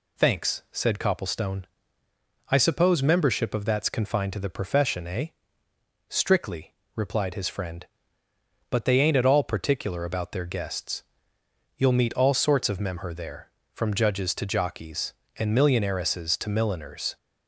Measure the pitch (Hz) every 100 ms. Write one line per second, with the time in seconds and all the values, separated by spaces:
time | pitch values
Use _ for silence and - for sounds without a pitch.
0 | _ _ 147 92 - - _ - 120 104
1 | 107 92 92 - 98 98 - _ _ _
2 | _ _ _ _ _ 139 - - 180 165
3 | 135 180 151 - 110 107 101 107 - -
4 | 104 104 98 98 98 - 98 139 139 90
5 | 85 95 160 _ _ _ _ _ _ _
6 | _ - - 185 - 85 - _ _ -
7 | 104 110 98 95 92 - 87 85 - _
8 | _ _ _ _ _ _ _ 120 - 127
9 | 151 139 127 143 - 107 - 139 101 87
10 | 85 90 87 92 87 90 80 - - -
11 | _ _ _ _ _ _ _ _ 131 123
12 | 120 - 131 135 - 139 - 92 98 92
13 | 90 82 80 73 - _ _ - 110 101
14 | 110 98 92 - 101 104 90 - 82 -
15 | - _ _ - 107 113 147 120 101 92
16 | 82 90 85 - - 104 110 87 71 73
17 | - - _ _